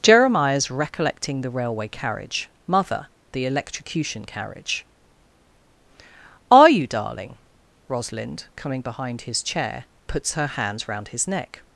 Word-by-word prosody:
Jeremiah's 150 - +7
recollecting 150 -1 -3
the 130 -1 -6
railway 120 -4 -4
carriage, - - -5 0.2
mother 190 +2 0 0.2
the 130 -1 -3
electrocution 145 +3 -4
carriage." - - -6 1.6
"Are 285 +6 +12
you, 170 - +2
darling?" 110 -2 -6 0.5
Rosalind, - - -7
coming 130 -2 -6
behind 125 -1 -7
his 120 -3 -2
chair, - - -4 0.2
puts - - -2
her 150 -2 -1
hands 105 -5 -4
round 105 -1 -7
his 120 +6 -1
neck. 190 0 -5
135 Hz, 115 wpm, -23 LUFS, 120-160 Hz, 1.6 s, Are